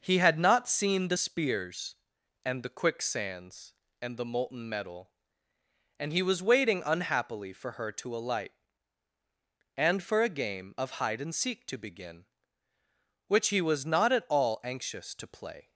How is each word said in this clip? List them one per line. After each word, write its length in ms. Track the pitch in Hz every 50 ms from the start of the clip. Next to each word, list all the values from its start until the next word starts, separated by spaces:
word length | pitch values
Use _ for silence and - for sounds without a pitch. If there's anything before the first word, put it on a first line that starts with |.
| -
He 140 | - 185
had 220 | 180 180 175 156 156
not 280 | 170 185 233 247 247
seen 400 | - - - 208 196 196 190 185
the 100 | 175 180
spears 800 | 175 - - _ 175 160 135 117 101 92 90 - - - - - _ _ _ _ _ _ _ _ _ _
and 180 | 131 127 127
the 60 | 117 123
quicksands 1040 | _ - - 165 151 - - - - 123 104 98 92 90 90 92 - - - - _ _ _ _ _ _
and 160 | 123 123 120
the 80 | 113 120
molten 440 | 120 120 123 127 - 131 120 113 113
metal, 420 | 110 104 98 90 87 87 95 _ _ _ _ _ _ _ _ _ _ _ _ _ _ _ _ _ _ _
and 140 | 143 147
he 100 | 156 180
was 180 | 185 185 190 170
waiting 420 | 185 208 240 269 269 233 202 180 -
unhappily 680 | 147 160 175 175 - 151 123 117 - 120 104 101 95
for 200 | 95 - - 123
her 180 | 117 - 113 107
to 240 | 104 - - 127 117
alight, 380 | 117 117 123 120 110 95 - _ _ _ _ _ _ _ _ _ _ _ _ _ _ _ _ _ _ _ _ _ _ _ _ _
and 240 | - 147 165 185 196
for 220 | 180 - 220 214
a 60 | 233 226
game 480 | 170 139 123 104 98 95 92 95 -
of 140 | - 131 127
hide 280 | - - 131 110 110 113
and 160 | 139 165 160
seek 300 | - - 254 233 _ _
to 120 | - - 113
begin, 480 | 104 104 87 95 90 85 85 85 90 _ _ _ _ _ _ _ _ _ _ _ _ _ _ _ _ _ _ _ _
which 220 | _ 196 220 208 -
he 100 | 208 196
was 280 | 170 160 156 139 135
not 260 | 156 160 170 208 240
at 140 | 254 233 - _
all 320 | 151 143 131 117 110 -
anxious 520 | - 123 127 131 - - - 95 - - -
to 120 | - -
play. 380 | - - - - 82 82 76 - _ _